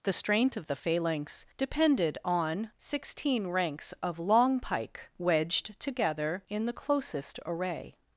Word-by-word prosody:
The 195 Hz, -, +1 dB
strength 215 Hz, +7 st, +3 dB
of 155 Hz, -, -7 dB
the 140 Hz, -, -1 dB
phalanx 165 Hz, -1 st, -1 dB
depended 270 Hz, -, +3 dB
on 175 Hz, +4 st, 0 dB
sixteen 275 Hz, -6 st, -2 dB
ranks 175 Hz, -4 st, -1 dB
of 175 Hz, -2 st, -3 dB
long 235 Hz, +9 st, +5 dB
pike, -, -, -5 dB
wedged 175 Hz, +3 st, +2 dB
together 180 Hz, -, -1 dB
in 210 Hz, +2 st, -2 dB
the 240 Hz, -, -1 dB
closest 265 Hz, -, -2 dB
array. 170 Hz, 0 st, -4 dB
180 Hz, 130 wpm, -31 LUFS, 165-240 Hz, -, long